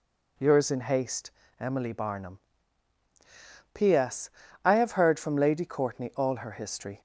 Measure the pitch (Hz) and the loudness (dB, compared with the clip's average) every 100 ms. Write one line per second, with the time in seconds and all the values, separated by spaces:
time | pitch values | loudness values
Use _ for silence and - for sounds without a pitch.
0 | _ _ _ _ 139 147 143 135 120 131 | _ _ _ _ 4 4 4 -4 -2 -2
1 | 120 - - _ _ _ 123 135 120 110 | -2 -10 -12 _ _ _ -6 -4 -4 -6
2 | 107 101 92 98 _ _ _ _ _ _ | -6 -6 -10 -16 _ _ _ _ _ _
3 | _ _ _ - - - _ - 208 151 | _ _ _ -20 -20 -20 _ 0 4 4
4 | 123 - - _ - - 175 214 233 196 | 2 -6 -14 _ -20 -2 2 4 2 4
5 | 165 156 160 147 143 156 175 - 127 113 | 4 4 -2 2 2 0 -4 -4 -6 -6
6 | 123 - 135 131 117 98 104 - 101 98 | -10 -4 -2 -4 -10 -12 -12 -10 -12 -12